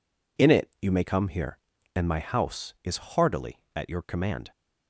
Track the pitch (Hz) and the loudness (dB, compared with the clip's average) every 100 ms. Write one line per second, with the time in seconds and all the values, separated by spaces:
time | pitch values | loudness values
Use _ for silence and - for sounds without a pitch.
0 | _ _ _ - 139 117 - _ 98 92 | _ _ _ 4 6 6 4 _ 0 2
1 | 87 95 98 85 65 - _ _ _ 90 | 2 0 0 -2 -6 -8 _ _ _ -2
2 | 85 80 - 120 80 - - _ 92 - | -2 -2 -2 -2 -2 -6 -14 _ -8 -8
3 | - - 170 78 60 - _ - - 87 | -6 0 0 0 -8 -14 _ -10 -6 -8
4 | - 87 92 67 57 _ _ _ | -6 -4 -4 -6 -10 _ _ _